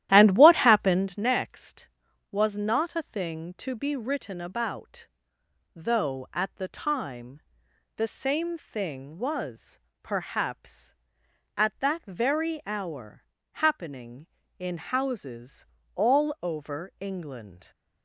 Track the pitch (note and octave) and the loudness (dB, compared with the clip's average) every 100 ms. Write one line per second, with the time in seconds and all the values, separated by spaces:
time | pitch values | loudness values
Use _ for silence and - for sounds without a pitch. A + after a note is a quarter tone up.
0 | _ G3+ G#3+ F#3+ D#4 D#4+ B3 G#3+ G3 F3+ | _ 8 8 10 10 10 6 6 4 0
1 | F#3+ - A3+ A3+ A#2 - - - - _ | -2 -2 -2 -2 -4 -12 -16 -18 -20 _
2 | _ _ _ G3 G#3+ G3+ G#3 A#3+ E4+ E4 | _ _ _ 0 0 0 0 0 0 -4
3 | - G#3 E3+ D#3+ E3 - - A#3 C#4+ C#4+ | -4 -4 -4 -6 -8 -8 -8 -4 -4 -4
4 | A3 C#4 - F3+ F3 A#3 A3+ B2 - - | -2 -4 -4 -8 -6 -4 -4 -6 -12 -20
5 | - _ _ _ _ _ _ E3 E3 A#3 | -20 _ _ _ _ _ _ -8 0 2
6 | D#3 C3+ B2+ E3+ F#3+ _ F#3 - D4 C#4+ | 2 -2 -6 -4 -4 _ -8 -4 -2 -2
7 | D#3+ B2 A#2+ C#3 _ _ _ _ _ - | -4 -8 -12 -18 _ _ _ _ _ -4
8 | A3 - C4+ D4+ E4+ E4+ - - F#3 C3+ | -4 -2 -2 0 -2 -6 -8 -4 -4 -4
9 | C3+ E3 B3+ D4+ D3+ A2+ - - _ _ | -10 -6 -4 -2 -6 -10 -18 -20 _ _
10 | - G3 - A3 D3+ B2+ - - - _ | -4 -4 -2 -2 -2 -6 -16 -20 -20 _
11 | _ _ _ _ _ - G#3+ _ C4+ E4 | _ _ _ _ _ 0 0 _ -2 -2
12 | - F3 B3 D4+ E4 D#4+ - G#3+ F#3 C#3+ | -8 -2 0 0 -2 -6 -6 -6 -4 -8
13 | A2 A#2 _ _ _ - D#4 - D#3+ C3+ | -12 -16 _ _ _ 0 0 0 -10 -10
14 | A#2 B2 D#3+ _ _ _ F3+ E3+ - C4 | -12 -16 -18 _ _ _ -6 -6 -2 -2
15 | C4+ A#3+ C3+ A#2+ B2 - - _ _ - | -2 -4 -8 -12 -14 -18 -20 _ _ 0
16 | A3+ C#4 D4+ - F3+ D#3 D3 D3 F#3 _ | 4 4 2 -4 -4 -4 -6 -8 -8 _
17 | G3 F#3 D#3 B2+ G#2 F2 - _ _ _ | -8 -6 -8 -10 -12 -16 -20 _ _ _